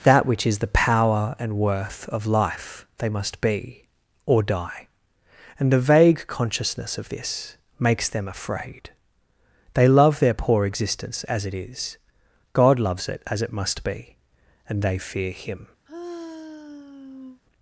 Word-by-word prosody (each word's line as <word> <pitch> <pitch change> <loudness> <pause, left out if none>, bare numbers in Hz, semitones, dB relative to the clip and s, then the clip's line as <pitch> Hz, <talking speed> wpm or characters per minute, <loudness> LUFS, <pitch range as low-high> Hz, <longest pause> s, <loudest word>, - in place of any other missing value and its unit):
That 135 +1 +7
which 120 -3 0
is 105 -3 0
the - - -2
power 110 -1 +2
and 110 -3 -5
worth 100 -1 -3
of 110 -1 -5
life 110 -1 -2
they 115 - -3
must 100 -2 -5
be, 105 -4 -3 0.4
or 110 - +4
die; 100 -5 -5 0.7
and 135 -1 +2
the 130 - +6
vague 155 +4 +6
consciousness 120 -6 -3
of - - -10
this - - -7 0.2
makes 115 -1 +1
them 105 -3 -5
afraid. 95 - -9 0.9
They 125 - +7
love 145 +3 +7
their 130 -5 +4
poor 110 -3 +1
existence 100 +1 -4
as 105 -4 -3
it 95 - -7
is; 95 +7 -8 0.6
God 130 0 +6
loves 95 -5 -2
it - - -7
as 105 +2 -3
it - - -6
must 100 -3 -3
be - - -8 0.5
and 105 -2 -4
they 95 -2 -1
fear 95 0 -6
him. - - -11
110 Hz, 145 wpm, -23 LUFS, 100-125 Hz, 0.9 s, That